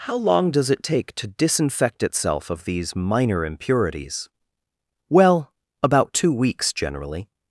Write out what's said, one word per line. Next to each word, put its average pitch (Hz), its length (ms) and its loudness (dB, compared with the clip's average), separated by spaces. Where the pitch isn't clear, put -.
"How 247 100 -4
long 185 340 2
does 139 220 2
it - 100 0
take - 320 -4
to - 140 -8
disinfect 143 720 0
itself 78 480 -2
of 85 160 -6
these 87 300 -4
minor 98 500 0
impurities?" 78 840 -4
"Well, 180 440 4
about 135 280 2
two 170 220 2
weeks, 123 400 -2
generally." 71 560 -6